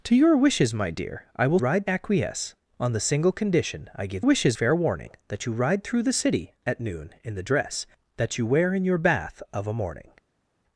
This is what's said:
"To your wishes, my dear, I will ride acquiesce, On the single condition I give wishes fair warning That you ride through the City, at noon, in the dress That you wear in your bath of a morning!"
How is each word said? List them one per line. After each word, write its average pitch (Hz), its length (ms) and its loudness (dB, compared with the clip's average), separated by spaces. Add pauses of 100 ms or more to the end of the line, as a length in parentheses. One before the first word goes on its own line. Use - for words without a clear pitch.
"To 233 100 4
your 311 200 6
wishes, 247 380 2
my 104 160 -2
dear, - 360 -8 (100)
I 123 120 2
will 170 120 2
ride 185 320 0
acquiesce, - 640 -2 (240)
On 120 140 -2
the 107 80 0
single 156 320 2
condition 165 640 -2
I 101 100 -6
give 95 200 -2
wishes 170 380 2
fair 117 240 2
warning 101 360 -2 (180)
That - 160 -6
you 117 80 -2
ride 139 300 0
through 240 180 0
the 254 100 0
City, 156 420 -2 (120)
at 123 160 -4
noon, 85 320 -6 (100)
in 110 100 -8
the 92 100 -6
dress - 420 -2 (320)
That - 200 -2
you 117 80 0
wear 165 280 2
in 190 100 0
your 185 140 2
bath 156 440 0 (120)
of 104 140 -4
a 107 60 -4
morning!" 98 380 -6 (640)